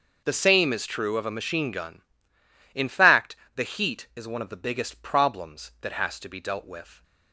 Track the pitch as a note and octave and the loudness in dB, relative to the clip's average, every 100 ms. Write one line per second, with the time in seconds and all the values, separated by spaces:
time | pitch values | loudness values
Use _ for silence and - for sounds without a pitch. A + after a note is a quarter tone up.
0 | _ _ - C3 F#3+ F#3+ D#3+ A2+ - - | _ _ -4 2 6 6 4 0 -4 -2
1 | G#2+ A2 A2 A2 - E3 C#3+ F#2 E2 E2 | 0 0 -2 -6 -4 -2 -2 -4 -10 -14
2 | _ _ _ _ _ _ _ C3+ C3+ - | _ _ _ _ _ _ _ -6 -6 6
3 | F#3 C3 - - _ - B2 - G3 A2+ | 8 8 2 -20 _ -6 -6 -2 -4 -4
4 | - - A2+ A#2 G#2 G2+ B2 B2 A2+ - | -12 -12 -8 -8 -8 -8 -6 -4 -6 -10
5 | - C#3+ C#3 G2 E2+ D2+ - _ G2+ - | -2 2 2 0 -12 -14 -18 _ -10 -4
6 | F#2 - F#2+ F#2+ G2 G2+ - F2 - - | -4 -4 -12 -8 -6 -6 -8 -14 -14 -20
7 | _ _ _ | _ _ _